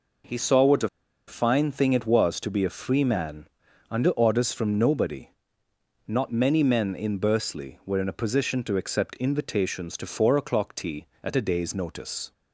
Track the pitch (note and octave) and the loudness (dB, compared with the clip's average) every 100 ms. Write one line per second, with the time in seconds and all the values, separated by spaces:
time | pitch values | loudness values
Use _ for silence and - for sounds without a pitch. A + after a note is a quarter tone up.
0 | _ _ - B2 - C3 C3+ C#3 G#2+ _ | _ _ -10 -6 2 4 6 4 0 _
1 | _ _ - - A#2 C3 D3+ C3 C3+ B2+ | _ _ -20 -2 2 2 0 0 2 2
2 | A2+ A#2 F2 - G#2+ G2+ F#2+ - - C3+ | 4 4 4 0 -2 0 0 -2 -2 0
3 | C3+ G2+ D#2 D2+ D2+ _ _ _ _ A2+ | 2 0 -2 -8 -18 _ _ _ _ 0
4 | D3 - A2+ A2 A#2+ - G#2+ G#2 A#2+ D3+ | 0 4 4 4 -2 -2 0 2 2 2
5 | F#2 C#2 B1 _ _ _ _ _ _ _ | -2 -4 -12 _ _ _ _ _ _ _
6 | - A2+ C3 A#2 C3 D#3 C#3 A#2+ G2+ D#2+ | -4 -4 -2 0 2 2 4 2 0 -2
7 | G#2+ G2+ G#2 G#2+ - D2+ C#2 - - F#2+ | -4 0 2 0 -2 -10 -12 -12 -4 -2
8 | F#2+ - A2 B2+ C3 B2+ A#2+ G2 - - | -2 -4 -2 -2 -2 -4 -2 -4 -2 -4
9 | G2 - C3 C#3+ - G#2 F#2 - E2+ - | -4 -4 -2 -2 -2 -2 -2 -4 -8 -8
10 | - - A2 C#3+ - A2+ G2+ - F2 D2+ | -12 0 2 2 0 -2 -2 -6 -6 -8
11 | - _ F#2+ C3+ F#2+ F2 F2 F#2+ E2+ - | -12 _ -4 -4 -2 -2 -2 -4 -6 -8
12 | - - - _ _ | -10 -10 -12 _ _